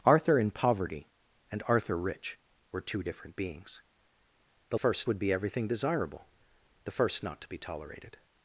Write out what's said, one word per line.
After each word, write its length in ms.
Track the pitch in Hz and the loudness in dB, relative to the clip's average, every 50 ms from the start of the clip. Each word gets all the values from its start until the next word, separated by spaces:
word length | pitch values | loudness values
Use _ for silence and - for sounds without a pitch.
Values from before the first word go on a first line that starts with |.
| - | 8
Arthur 360 | 123 143 160 - - 156 127 | 8 6 8 6 4 4 4
in 100 | 107 104 | 4 2
poverty, 580 | - - - 123 117 98 92 78 80 73 - _ _ _ _ _ _ _ _ _ | 0 2 4 4 4 4 0 -4 -4 -10 -12 _ _ _ _ _ _ _ _ _
and 100 | - 104 - | -8 -6 2
Arthur 280 | - 117 113 - - 92 | 4 4 4 4 0 -2
rich, 440 | 85 87 95 - - - - - _ _ _ _ _ _ _ | -2 -2 -2 -4 -6 -10 -14 -14 _ _ _ _ _ _ _
were 100 | - 92 | -10 -8
two 220 | - - - 101 | -6 -4 -6 -4
different 340 | 87 87 82 - - 80 82 | -4 -4 -6 -8 -14 -12 -8
beings. 460 | - 98 90 78 73 95 - - - _ _ _ _ _ _ _ _ _ _ _ _ _ _ _ _ _ _ | -6 -6 -6 -6 -12 -14 -16 -18 -18 _ _ _ _ _ _ _ _ _ _ _ _ _ _ _ _ _ _
The 80 | 117 | -2
first 320 | 110 - 123 101 - - | 2 2 2 0 2 0
would 100 | 127 110 | -2 -2
be 140 | 92 101 98 | 0 2 0
everything 360 | 95 92 101 101 - 127 113 | 2 2 0 -2 -2 -2 -2
desirable, 580 | 104 120 113 139 143 175 151 92 73 80 78 - _ _ _ _ _ _ _ _ _ _ _ _ | -2 -2 0 0 0 0 0 -2 -4 -6 -14 -16 _ _ _ _ _ _ _ _ _ _ _ _
the 80 | - | -10
first 320 | - - 127 - - - - | 0 0 0 0 0 -4 -6
not 160 | 90 73 - | -6 -8 -8
to 60 | - | -12
be 100 | _ - | _ -12
tolerated. 600 | 80 - - 85 76 76 - - - - - - _ _ _ _ _ | -12 -8 -8 -8 -8 -10 -12 -14 -14 -16 -18 -20 _ _ _ _ _